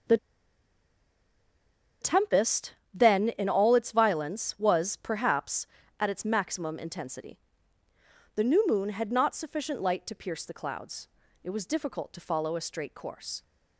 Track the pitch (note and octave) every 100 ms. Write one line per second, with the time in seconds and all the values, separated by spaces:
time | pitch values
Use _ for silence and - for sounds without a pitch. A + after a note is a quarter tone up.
0 | - A3+ _ _ _ _ _ _ _ _
1 | _ _ _ _ _ _ _ _ _ _
2 | - F#4 G#4 F#3 A3+ - - _ _ F#3
3 | A#3 G3 A3 - G3 F3+ G#3+ B3 - A3
4 | A3 D#3+ D3 G#3 - - G#3 E3+ F#3 -
5 | - G#3 A#3 C#3+ - - - _ _ _
6 | G#3 G3 G#3+ A3 F#3 - D#3+ D#3+ E3 F#3+
7 | C3+ - - - _ _ _ _ _ _
8 | _ _ _ - A3+ E4+ A4 G#3 G3+ G3
9 | G#3+ B3 C#4+ - D4 D#4 C#4+ C#4+ F#3 F3+
10 | - G3+ F#3 D#3+ - - C#3+ G#2 - -
11 | - _ _ _ F3 G#3 F#3+ D4+ D4 -
12 | D3 - - D#3+ D#3 E3 - - D3 -
13 | D3 - - - _ _ _